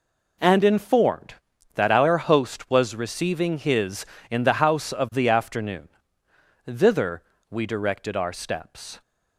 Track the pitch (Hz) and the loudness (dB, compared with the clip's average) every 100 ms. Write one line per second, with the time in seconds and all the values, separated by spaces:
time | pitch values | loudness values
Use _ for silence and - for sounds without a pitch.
0 | _ _ _ _ 170 196 202 208 - 254 | _ _ _ _ 2 4 4 2 2 2
1 | 156 82 - - _ _ _ - 104 110 | 2 0 -14 -20 _ _ _ -2 2 4
2 | 147 170 - 151 123 - - 127 120 110 | 4 2 4 2 2 -10 0 2 2 -4
3 | 117 - 175 165 170 156 151 120 95 101 | -8 -4 -4 -2 -4 -2 0 0 -2 -8
4 | - - - 117 127 113 156 156 - 127 | -14 -20 -6 0 0 2 0 0 -6 -6
5 | 127 127 120 113 - 120 107 90 73 _ | -4 0 2 0 0 -8 -8 -10 -14 _
6 | _ _ _ _ _ _ - 120 202 180 | _ _ _ _ _ _ -16 2 2 2
7 | 95 85 _ _ _ 110 110 110 104 98 | -4 -6 _ _ _ -6 -4 -2 -2 -4
8 | 107 101 90 90 - 82 - - - - | -6 -4 -6 -8 -8 -8 -8 -20 -20 -20
9 | _ _ _ | _ _ _